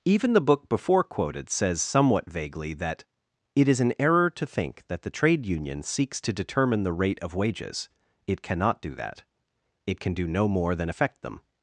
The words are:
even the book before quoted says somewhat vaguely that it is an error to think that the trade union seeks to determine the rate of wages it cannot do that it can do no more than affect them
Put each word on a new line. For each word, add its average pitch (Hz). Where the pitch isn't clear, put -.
even 214
the 208
book 143
before 180
quoted 73
says 90
somewhat 135
vaguely 78
that 80
it 139
is 135
an 120
error 170
to -
think -
that 87
the 101
trade 156
union 76
seeks -
to 110
determine 110
the 92
rate 95
of 85
wages 95
it 98
cannot 95
do 73
that 58
it 95
can 95
do 87
no 95
more 90
than 82
affect -
them 92